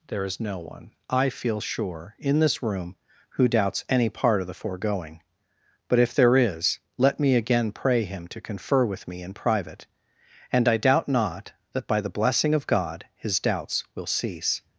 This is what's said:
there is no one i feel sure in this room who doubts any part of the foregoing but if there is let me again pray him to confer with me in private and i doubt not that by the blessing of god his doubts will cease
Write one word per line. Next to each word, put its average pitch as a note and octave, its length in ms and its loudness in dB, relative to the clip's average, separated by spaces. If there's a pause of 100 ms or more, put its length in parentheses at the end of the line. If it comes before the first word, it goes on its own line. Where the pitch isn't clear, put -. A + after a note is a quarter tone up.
there G2+ 180 -4
is G2 140 -8
no G#2 180 -4
one F2 340 -12 (180)
i C3 200 2
feel A2+ 300 -2
sure F#2 580 -6
in C#3+ 220 2
this D#3 240 2
room F#2+ 320 -2 (400)
who B2+ 120 4
doubts G#2+ 420 0
any B2 200 2
part G#2+ 320 2
of F2+ 60 -4
the F2 60 -10
foregoing F#2 680 -6 (680)
but A#2+ 120 4
if A#2+ 140 2
there B2+ 220 6
is F#2 440 0 (180)
let C3+ 220 4
me C3+ 160 4
again A#2 360 2
pray B2 320 0
him F2+ 240 -6
to - 140 -12
confer A#2+ 440 0
with G2 220 -6
me F2+ 140 -10
in F#2 120 -10
private G2 520 -2 (640)
and A#2+ 160 4
i A2+ 100 4
doubt C3+ 300 2
not G2+ 460 -2 (200)
that - 140 -6
by G#2+ 140 2
the G2 80 -4
blessing B2+ 440 0
of D3+ 140 -2
god F2 380 -2 (100)
his - 240 -4
doubts F2+ 440 -2 (100)
will F2 140 -8
cease - 540 -4 (160)